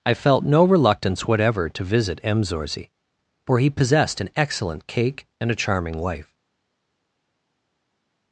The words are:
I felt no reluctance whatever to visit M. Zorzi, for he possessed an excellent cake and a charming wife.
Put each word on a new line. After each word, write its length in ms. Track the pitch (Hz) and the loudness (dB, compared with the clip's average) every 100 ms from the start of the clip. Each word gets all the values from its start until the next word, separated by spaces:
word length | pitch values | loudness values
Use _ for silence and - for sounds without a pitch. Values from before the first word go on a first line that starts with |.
I 120 | 120 | 0
felt 280 | 120 147 131 | 0 2 2
no 200 | 139 147 | 4 4
reluctance 640 | 185 190 120 104 101 90 - | 6 6 4 2 -2 -4 0
whatever 420 | 110 110 104 80 | 2 2 0 -6
to 140 | - | -6
visit 360 | 92 113 101 80 | -2 0 0 -4
M. 180 | 110 107 | -2 0
Zorzi, 480 | 95 82 73 - - _ _ _ _ _ | 0 -4 -6 -10 -14 _ _ _ _ _
for 140 | - 123 | 0 2
he 100 | 143 | 2
possessed 500 | 143 127 151 120 - | 2 2 2 2 -4
an 100 | 101 | -6
excellent 520 | - 147 - 92 78 - | -2 -4 -2 -6 -6 -6
cake 400 | - 117 - _ _ | -2 -2 -4 _ _
and 120 | 117 | -4
a 40 | |
charming 440 | 113 - 95 85 80 | -2 -2 -2 -2 -4
wife. 320 | 90 76 76 _ _ _ _ _ _ _ _ _ _ _ _ _ _ _ _ _ _ _ _ | -6 -6 -12 _ _ _ _ _ _ _ _ _ _ _ _ _ _ _ _ _ _ _ _